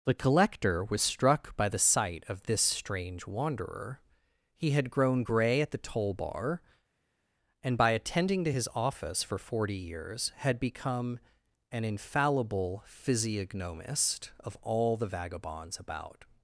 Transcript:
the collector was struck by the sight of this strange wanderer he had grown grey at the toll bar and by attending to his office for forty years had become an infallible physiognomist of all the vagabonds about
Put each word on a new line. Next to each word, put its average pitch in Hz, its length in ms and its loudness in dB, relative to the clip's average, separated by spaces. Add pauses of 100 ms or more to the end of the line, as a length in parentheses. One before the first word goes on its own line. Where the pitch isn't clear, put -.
the 131 120 2
collector 131 680 4
was 107 200 0
struck - 520 2
by 104 140 2
the - 80 -2
sight 92 500 2
of 95 160 -8
this 110 180 0
strange 90 680 -2
wanderer 113 720 -6 (540)
he 156 160 0
had 139 180 2
grown 131 340 4
grey 117 400 4
at 147 100 0
the - 60 -4
toll 101 360 -2
bar 92 480 -4 (1040)
and 127 140 0
by 113 140 8
attending 180 520 2
to 156 80 2
his 127 240 0
office 117 480 -2
for - 160 -4
forty 104 380 -2
years 85 600 -6
had 127 220 0
become 123 600 -2 (520)
an 113 120 -2
infallible 110 1040 0
physiognomist 104 1500 -2
of - 240 -10
all 113 340 0
the 113 100 -2
vagabonds 85 720 -8
about - 480 -10 (180)